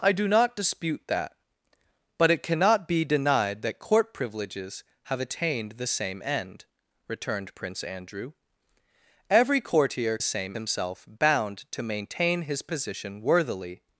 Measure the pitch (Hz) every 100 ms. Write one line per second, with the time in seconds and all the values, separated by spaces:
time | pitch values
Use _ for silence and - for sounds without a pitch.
0 | 190 190 208 214 240 - 196 - 165 147
1 | - 90 78 _ _ _ _ _ _ _
2 | _ - 160 165 - 160 190 220 170 165
3 | 147 147 139 131 101 104 113 - - 220
4 | 226 - 123 107 101 98 95 - _ _
5 | - 127 127 - 170 127 107 113 123 -
6 | 98 95 135 139 95 95 - _ _ _
7 | - 113 - 104 95 - 95 92 80 92
8 | 92 101 127 _ _ _ _ _ _ _
9 | _ _ _ 208 247 277 - 165 139 -
10 | 113 113 - 107 95 101 110 - 90 92
11 | - 113 151 139 107 98 - - 117 107
12 | 104 - 170 175 147 143 - 110 - 98
13 | 101 101 113 175 139 95 90 90 _